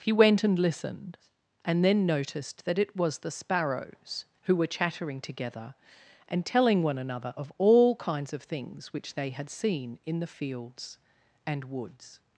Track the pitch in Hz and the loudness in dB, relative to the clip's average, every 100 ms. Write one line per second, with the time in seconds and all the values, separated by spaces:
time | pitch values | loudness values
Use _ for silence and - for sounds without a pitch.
0 | - 220 220 208 214 180 180 151 - - | 2 6 8 8 4 4 2 0 -8 -10
1 | 202 - _ _ _ _ - 170 185 208 | -14 -16 _ _ _ _ -2 2 4 4
2 | 180 151 139 147 139 - - 175 208 190 | 2 0 -2 -6 -10 -8 -4 -2 -2 -2
3 | 170 - 165 - - 185 156 127 - - | -2 -2 -10 -10 -2 -2 0 -4 -8 -16
4 | - - - _ - 180 160 - 175 - | -14 -14 -14 _ 0 2 2 0 -2 -2
5 | 160 135 - 131 123 113 113 - _ - | -8 -6 -10 -8 -8 -8 -14 -16 _ -20
6 | - - _ 175 - 247 247 196 160 135 | -20 -20 _ -4 2 4 4 4 2 -2
7 | 131 123 123 - 143 - 196 240 240 233 | -6 -6 -8 -8 -10 2 6 8 6 4
8 | - 147 143 139 - 151 123 143 - 147 | -4 -4 -4 -10 -6 -8 -8 -12 -10 -10
9 | - - 139 127 143 - 220 160 123 117 | -8 -6 -6 -6 -10 -4 -2 -2 -6 -10
10 | - 165 170 - 143 127 120 127 - - | -6 -4 -6 -6 -8 -6 -10 -14 -18 -18
11 | _ _ _ _ - 143 131 135 107 - | _ _ _ _ -6 -6 -6 -8 -10 -14
12 | - - _ | -20 -20 _